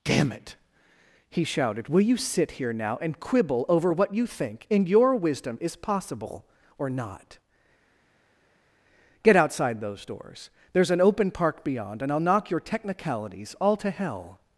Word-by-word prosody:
"Damn - - +3
it!" - - -15 0.7
he 175 - -1
shouted, 115 -7 -2
"will 180 +6 +5
you 245 +5 +3
sit 200 - -1
here 120 -4 -3
now 110 -2 -4
and 160 -4 -6
quibble 250 -3 +1
over 175 0 +4
what 200 +3 0
you 240 +2 +1
think 120 - -8
in 200 -3 +3
your 240 +7 +6
wisdom 140 - -3
is 170 -1 -4
possible 145 - -6 0.3
or 140 - -3
not. 120 -7 -9 1.9
Get 220 -2 +10
outside 130 -9 +3
those 100 -2 -9
doors - - -14 0.2
there's 180 -1 +4
an 175 0 +3
open 200 0 +5
park 160 -2 -1
beyond 110 -3 -6
and 135 - -2
I'll 150 - +1
knock 180 +4 +2
your 165 - 0
technicalities 145 - -7
all 205 +3 +4
to 205 -1 -3
hell!" 165 - -8
165 Hz, 160 wpm, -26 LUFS, 120-200 Hz, 1.9 s, Get